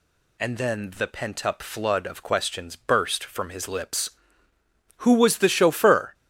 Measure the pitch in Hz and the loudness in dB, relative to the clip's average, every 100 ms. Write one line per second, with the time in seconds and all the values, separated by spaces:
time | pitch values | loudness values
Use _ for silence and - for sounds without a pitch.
0 | _ _ _ _ 113 117 127 107 101 92 | _ _ _ _ -8 -4 -4 -4 -8 -6
1 | 107 - 117 98 110 - - 113 107 98 | -6 -6 -10 -4 -4 -4 -12 -6 -2 -2
2 | 90 87 - 101 - - 87 - - 117 | -4 -14 -4 -2 -2 -10 -14 -14 0 0
3 | 85 - - - 92 92 92 92 82 - | 0 -6 -8 -10 -8 -10 -8 -8 -6 -6
4 | - _ _ _ _ _ _ _ _ _ | -6 _ _ _ _ _ _ _ _ _
5 | 233 233 233 - 190 - 175 151 214 113 | 4 6 4 4 0 4 2 6 6 6
6 | - _ | 2 _